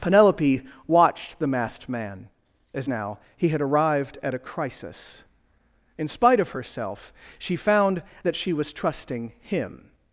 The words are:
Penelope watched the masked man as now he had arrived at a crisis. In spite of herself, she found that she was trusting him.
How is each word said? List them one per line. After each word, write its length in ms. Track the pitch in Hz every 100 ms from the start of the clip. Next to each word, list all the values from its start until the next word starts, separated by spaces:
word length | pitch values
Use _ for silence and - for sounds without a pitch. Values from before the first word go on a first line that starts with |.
Penelope 600 | 180 202 208 170 147 131 - - -
watched 500 | 170 165 - - -
the 100 | 143
masked 400 | 127 113 - -
man 400 | 120 104 95 101 _ _ _ _
as 160 | 139 135
now 320 | 117 104 101 _ _
he 120 | 170
had 120 | 151
arrived 560 | 139 147 156 147 135 -
at 100 | 143
a 60 | 123
crisis. 840 | - - 139 - 87 - - - _ _ _ _ _ _ _ -
In 80 | 151
spite 320 | - 240 247
of 120 | 175
herself, 600 | 135 - - 104 101 - - - -
she 180 | -
found 460 | 175 - 208 196 180 - -
that 140 | 180 160
she 160 | 190
was 200 | 151 147
trusting 600 | - 170 - - 123 117 -
him. 500 | - 185 98 - - _ _